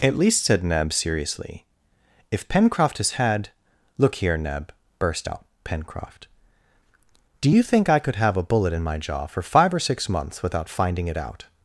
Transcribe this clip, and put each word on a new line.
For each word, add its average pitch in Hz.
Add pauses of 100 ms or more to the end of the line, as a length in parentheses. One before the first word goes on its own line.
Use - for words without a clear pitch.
"At 135
least," 202
said 90
Neb 80
seriously, - (680)
"if -
Pencroft 190
has -
had" 107 (500)
"Look 135
here, 87
Neb," 76 (260)
burst 82
out 80 (200)
Pencroft. - (1120)
"Do 139
you 208
think 220
I 151
could -
have 104
a 92
bullet 92
in 82
my 78
jaw 76
for -
five 175
or 170
six -
months 73
without 85
finding 90
it 80
out? - (180)